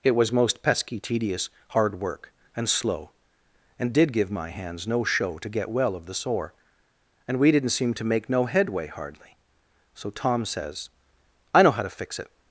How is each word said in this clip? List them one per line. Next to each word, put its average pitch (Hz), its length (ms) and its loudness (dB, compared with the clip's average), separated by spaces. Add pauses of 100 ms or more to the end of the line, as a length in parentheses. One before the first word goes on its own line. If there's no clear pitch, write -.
It 135 80 6
was 117 200 4
most 123 320 2
pesky - 360 0
tedious 110 500 -2 (200)
hard 104 320 2
work 90 320 -8 (220)
and 117 120 -2
slow, 85 440 -2 (680)
and 123 160 -2
did 147 200 4
give 101 180 0
my 82 180 -4
hands 85 380 -8
no 117 160 0
show 90 340 -2
to - 120 -10
get 104 200 -4
well 113 260 0
of 85 120 -12
the 92 60 -10
sore, 98 400 -4 (720)
and 131 100 -2
we 143 140 6
didn't 139 180 2
seem 120 260 0
to - 80 -8
make 113 260 0
no 127 160 2
headway, 120 420 0
hardly; - 500 -14 (560)
so - 160 -8
Tom 120 360 -2
says: - 440 -8 (640)
"I 175 80 8
know 180 100 8
how 107 120 -2
to 95 60 -6
fix - 280 -10
it. - 140 -12 (180)